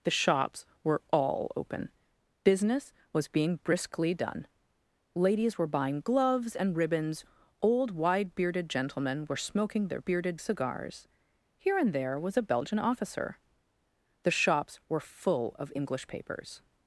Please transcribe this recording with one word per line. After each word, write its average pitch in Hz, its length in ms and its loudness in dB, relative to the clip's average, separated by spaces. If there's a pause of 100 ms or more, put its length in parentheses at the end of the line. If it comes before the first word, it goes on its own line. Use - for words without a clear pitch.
The 170 80 0
shops - 540 2 (180)
were 156 180 2 (100)
all - 440 2
open. - 360 -6 (520)
Business 202 480 2 (220)
was 156 140 0
being 156 380 0
briskly 170 500 -2
done. - 320 -6 (680)
Ladies 208 440 2
were 165 80 2
buying 143 340 0
gloves 254 540 2
and 185 220 0
ribbons, 160 480 0 (360)
old 240 300 2
wide 180 460 0
bearded 175 320 -2
gentlemen 139 600 -2
were 143 80 -2
smoking 208 520 -2
their 131 180 -6
bearded 175 340 -2
cigars. - 680 -4 (520)
Here 392 200 2
and 254 140 4
there 135 260 0
was 185 200 0
a 226 100 0
Belgian 123 300 0
officer. - 600 -2 (840)
The 180 60 4
shops 165 580 0
were 160 120 0
full - 580 -2
of 143 180 -8
English 139 320 -4
papers. - 540 -10 (240)